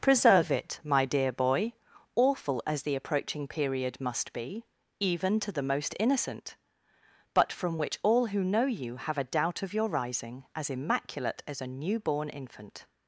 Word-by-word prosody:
Preserve 245 - +7
it, - - -1
my 140 -3 +4
dear 135 0 +1
boy, 130 - +1 0.4
awful 240 - +3
as 150 -2 -1
the 145 -2 0
approaching 145 +1 -2
period 135 -4 -2
must 125 -3 -2
be, 195 - -7 0.3
even 190 +2 +1
to 205 -1 -3
the 145 -5 -2
most 140 +2 -1
innocent, 260 +5 0 0.8
but - - +5
from 170 -3 -3
which 150 -2 -2
all 235 +3 +4
who 200 -2 -1
know 215 +6 +3
you 135 - -3
have 150 +4 -4
a 135 - 0
doubt 160 +6 0
of 195 0 -5
your 220 +1 +1
rising 125 - -3
as 155 -2 -3
immaculate 130 0 -2
as 145 - -6
a 130 - -5
new 155 - -2
born 150 -6 -1
infant. 125 -8 -12
150 Hz, 170 wpm, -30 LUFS, 135-200 Hz, 0.8 s, Preserve